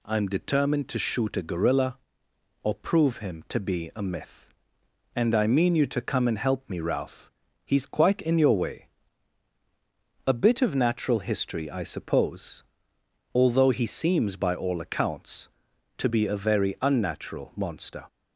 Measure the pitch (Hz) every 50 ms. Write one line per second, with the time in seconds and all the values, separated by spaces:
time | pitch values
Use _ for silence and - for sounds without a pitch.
0 | _ - 110 110 104 95 98 92 _ - 139 139 143 143 147 147 135 - - 110
1 | - - - 127 113 104 - 98 85 80 92 85 98 120 135 135 131 127 120 _
2 | _ _ _ _ _ _ _ _ _ _ _ _ - 107 104 _ - - - 165
3 | 151 135 120 - 104 95 85 80 - _ - 117 98 101 92 85 82 80 _ 110
4 | 101 95 87 78 - - - - - _ _ _ _ _ _ _ _ _ _ _
5 | _ _ _ 123 120 117 110 107 107 107 120 151 175 180 175 160 143 131 - 123
6 | - - - 131 123 120 113 101 - 135 135 131 _ - 95 87 80 82 80 73
7 | 73 - - - - _ _ _ _ _ _ _ _ - 135 139 - _ - -
8 | 156 190 202 - - 160 170 165 156 139 113 92 87 76 67 - - _ _ _
9 | _ _ _ _ _ _ _ _ _ _ _ _ _ _ _ _ _ _ _ _
10 | _ _ _ _ _ - 127 117 147 220 240 - 269 196 139 139 123 120 117 -
11 | - - 123 107 90 104 107 - - - - 85 80 73 76 92 87 - - -
12 | - - - 131 98 76 82 95 - - - - _ _ _ _ _ _ _ _
13 | _ _ _ _ _ _ _ 127 127 127 120 131 131 135 117 101 120 110 - -
14 | - 165 185 165 117 101 92 87 95 90 90 78 90 92 90 85 80 _ - -
15 | 131 92 78 71 - - - - - _ _ _ _ _ _ _ _ _ _ -
16 | - 123 117 110 104 92 104 101 98 110 107 104 98 98 95 _ - 143 143 123
17 | 101 85 78 - - - - 73 69 - - 101 98 87 80 76 - - - 78
18 | 69 - _ _ _ _ _